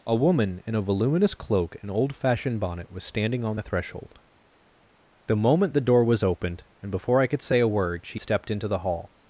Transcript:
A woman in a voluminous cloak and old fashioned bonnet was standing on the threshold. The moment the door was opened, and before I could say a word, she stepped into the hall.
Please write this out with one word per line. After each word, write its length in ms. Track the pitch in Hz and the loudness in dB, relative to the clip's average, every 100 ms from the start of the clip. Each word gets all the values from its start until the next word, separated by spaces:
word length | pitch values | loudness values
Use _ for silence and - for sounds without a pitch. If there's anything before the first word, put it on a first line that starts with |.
A 100 | - | 0
woman 480 | 117 151 165 101 90 | 2 4 2 0 -2
in 100 | - | -4
a 60 | 110 | -2
voluminous 540 | 98 98 120 165 202 | 0 0 2 2 0
cloak 400 | - - 101 85 - | -2 0 0 0 -6
and 100 | 101 | -4
old 240 | 101 135 | 0 0
fashioned 440 | 139 131 120 135 110 | 0 0 0 -2 -4
bonnet 320 | 95 87 85 | -4 -6 -10
was 120 | 92 | -12
standing 400 | - 110 107 123 | -6 -2 -2 -2
on 140 | 113 | -2
the 80 | 107 | -4
threshold. 580 | - 90 - - - - _ _ _ _ _ _ _ _ _ _ - | -4 -4 -4 -12 -16 -20 _ _ _ _ _ _ _ _ _ _ -2
The 80 | |
moment 380 | 107 113 165 190 | 2 4 4 2
the 80 | 143 | 2
door 240 | 123 123 | 4 4
was 180 | 117 117 | 4 2
opened, 420 | 95 87 87 87 - _ | 2 0 -4 -6 -14 _
and 100 | 101 | -6
before 300 | 95 - 127 | -4 2 2
I 60 | 131 | 2
could 160 | - | -2
say 160 | - 123 | 0 2
a 80 | 113 | 2
word, 400 | 104 87 87 - | 2 0 -4 -8
she 140 | 110 | -12
stepped 300 | - 104 - | -2 -2 -2
into 180 | 104 104 | -6 -2
the 120 | 98 | -2
hall. 320 | 92 85 - _ | -2 -4 -8 _